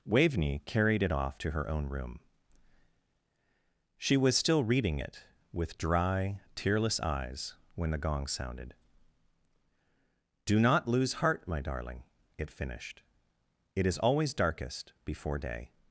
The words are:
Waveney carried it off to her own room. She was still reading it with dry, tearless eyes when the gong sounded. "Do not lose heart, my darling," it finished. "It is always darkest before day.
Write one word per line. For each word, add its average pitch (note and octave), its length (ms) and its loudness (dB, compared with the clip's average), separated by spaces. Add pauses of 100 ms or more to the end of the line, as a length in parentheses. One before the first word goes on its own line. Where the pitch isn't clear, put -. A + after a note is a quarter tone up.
Waveney G2+ 600 2
carried G#2+ 380 4
it F#2 80 2
off C#2 280 -2
to D#2+ 120 -2
her D#2+ 160 -2
own D2+ 200 -2
room. C2 320 -8 (1800)
She - 180 2
was C3 220 4
still D#3+ 260 2
reading G#2+ 360 2
it - 260 -8 (280)
with - 260 -4
dry, F#2+ 640 0 (140)
tearless G#2+ 440 0
eyes C2 560 -6 (200)
when E2 160 0
the D#2 60 0
gong D2 300 -2
sounded. B1 480 -8 (1700)
"Do G#2+ 140 6
not B2 280 4
lose B2+ 260 2
heart, - 340 0
my D#2+ 140 -2
darling," B1+ 420 -8 (340)
it D#2 140 -6
finished. - 500 -10 (720)
"It F#2+ 120 2
is F2+ 100 0
always C#3 360 2
darkest - 680 -4
before D2+ 360 -4
day. A#1+ 320 -8 (200)